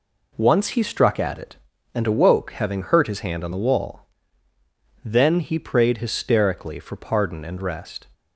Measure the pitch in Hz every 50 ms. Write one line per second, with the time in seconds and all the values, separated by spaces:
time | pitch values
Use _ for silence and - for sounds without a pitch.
0 | _ _ _ _ _ _ _ - 110 117 147 196 208 - - 240 214 - - -
1 | 131 107 - - 90 73 - - - _ - - _ _ _ _ _ _ _ -
2 | 110 110 107 120 165 196 139 78 - - - - 110 95 101 98 92 - - 170
3 | 147 - 104 - - 95 85 82 87 85 90 95 107 127 135 98 - - - -
4 | _ _ _ _ _ _ _ _ _ _ _ _ _ _ _ _ _ _ _ _
5 | _ 110 107 120 135 156 170 175 156 - 160 160 - - - 123 117 120 120 107
6 | 120 113 - - - - 120 110 104 98 90 - - 82 76 73 - - - -
7 | - - 117 107 104 87 85 80 78 82 90 92 95 92 80 80 - - - -
8 | - - _ _ _ _ _